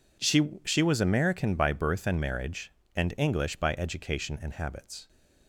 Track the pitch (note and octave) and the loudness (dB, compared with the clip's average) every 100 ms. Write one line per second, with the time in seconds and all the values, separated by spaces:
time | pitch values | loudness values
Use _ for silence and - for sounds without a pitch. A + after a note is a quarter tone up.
0 | _ _ - D3+ D3+ - - - E3 C3+ | _ _ 2 4 2 -4 -2 2 2 4
1 | F#2 A2 E3+ F3+ A2+ E2+ D2 D2 D2+ F2+ | 4 4 2 0 -2 2 2 2 0 0
2 | G2+ F2 C#2 B1+ C2 - - _ _ - | 0 0 0 -4 -6 -8 -12 _ _ -2
3 | F2 - D3 F2 D2 - D#2+ - E2+ D#2 | -2 0 0 2 -2 0 -2 0 -4 -6
4 | - C#2+ - D2 D#2 - D2+ C2+ - - | -4 -4 -4 -6 -6 -6 -8 -8 -14 -18
5 | - _ _ _ | -18 _ _ _